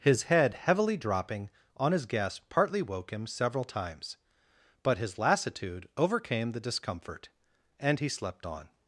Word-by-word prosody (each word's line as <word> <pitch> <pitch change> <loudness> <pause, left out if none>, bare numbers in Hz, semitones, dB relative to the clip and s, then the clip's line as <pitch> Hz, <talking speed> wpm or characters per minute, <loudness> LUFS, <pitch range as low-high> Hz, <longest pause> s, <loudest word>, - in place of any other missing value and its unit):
His 140 -5 +6
head 165 -1 +5
heavily 215 +5 +3
dropping 100 - -3 0.3
on 140 +3 +3
his 175 -10 +1
guest 105 -4 -3
partly 200 0 +3
woke 95 - -6
him 110 +1 -6
several 120 +4 -1
times, 90 -10 -7 0.6
but - - +3
his - - -6
lassitude 90 -2 +1
overcame 135 - +1
the 120 - -6
discomfort, 115 -8 -5 0.5
and 145 0 +2
he 145 0 -1
slept 90 -7 -6
on. 80 -2 -9
115 Hz, 150 wpm, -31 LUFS, 95-145 Hz, 0.6 s, His